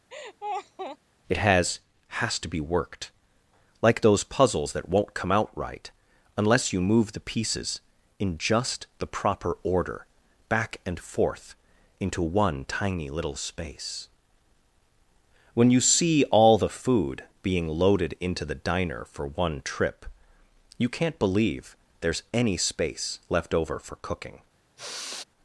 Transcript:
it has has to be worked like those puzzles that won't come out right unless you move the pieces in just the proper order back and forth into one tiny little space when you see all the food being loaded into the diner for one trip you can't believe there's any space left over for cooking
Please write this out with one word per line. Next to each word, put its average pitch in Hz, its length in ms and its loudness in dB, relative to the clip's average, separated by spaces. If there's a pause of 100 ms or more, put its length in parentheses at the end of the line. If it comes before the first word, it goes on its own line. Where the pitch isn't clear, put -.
(1300)
it - 100 -2
has 90 420 2 (280)
has - 320 -4
to - 80 -10
be 82 140 -4
worked 80 500 -4 (680)
like 117 220 4
those 104 220 6
puzzles 82 500 0
that - 160 -8
won't 95 260 0
come 90 160 -4
out 107 240 2
right - 340 -10 (480)
unless 107 360 2
you 92 80 0
move 104 320 2
the - 60 -8
pieces - 640 -6 (380)
in 92 180 -2
just - 500 -2 (120)
the - 80 -8
proper - 560 -2
order 87 420 -2 (420)
back 110 380 -2
and 85 140 -6
forth - 560 -2 (440)
into 95 220 -4
one 82 460 0
tiny 90 420 -4
little 76 260 -6
space - 760 -12 (1400)
when 120 180 6
you 127 100 6
see 160 480 4
all 110 280 8
the 87 120 0
food 90 540 0 (180)
being 90 260 0
loaded 85 540 2
into 87 240 -2
the 73 100 -6
diner 82 560 -2
for 73 160 -8
one 76 360 -2
trip - 420 -4 (720)
you 123 120 0
can't - 300 -4
believe 95 560 0 (260)
there's 82 220 -2 (100)
any 113 240 0
space - 640 -4 (100)
left 87 240 0
over 80 260 -2
for - 220 -14
cooking - 420 -10 (1000)